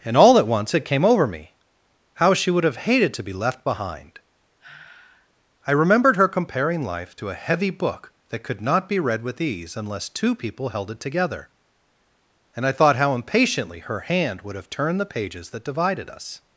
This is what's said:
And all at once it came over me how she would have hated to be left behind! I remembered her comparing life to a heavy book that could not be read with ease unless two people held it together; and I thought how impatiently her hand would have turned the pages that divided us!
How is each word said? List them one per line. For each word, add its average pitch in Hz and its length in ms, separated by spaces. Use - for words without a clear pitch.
And 117 140
all 226 220
at 120 80
once 110 260
it 170 120
came 143 200
over 208 220
me 78 260
how 180 180
she 185 180
would 175 140
have 147 120
hated 226 380
to 107 80
be 95 100
left 107 320
behind! 85 560
I 139 60
remembered 196 440
her 190 120
comparing 165 560
life 87 320
to 101 140
a - 140
heavy 175 260
book 180 420
that 117 140
could 101 180
not 170 260
be 202 120
read 113 240
with 123 180
ease 92 340
unless 104 340
two 240 260
people 123 340
held 101 220
it 113 100
together; 139 500
and 123 100
I 131 60
thought 143 240
how 139 180
impatiently 120 640
her 104 220
hand 143 400
would 98 160
have 92 120
turned 165 300
the 196 160
pages 92 360
that 113 140
divided 156 440
us! - 320